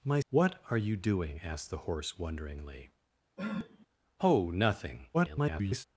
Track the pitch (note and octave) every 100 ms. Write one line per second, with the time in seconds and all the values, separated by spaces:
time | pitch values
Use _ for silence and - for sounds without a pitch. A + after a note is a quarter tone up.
0 | C3+ C#3+ - C3+ F3+ - - A#2 G#2 G#2+
1 | G#2 G2 D#2+ D2+ E2+ D#2 - D#2 - D#2
2 | - - E2+ D#2 D2+ D2 D2 C2 - _
3 | _ _ _ - G#3 G#3 - - - _
4 | _ _ F#3+ C3+ E2+ F2+ A2 G2 - B1
5 | - E3 F3 D3 D3 D#2+ G2 - -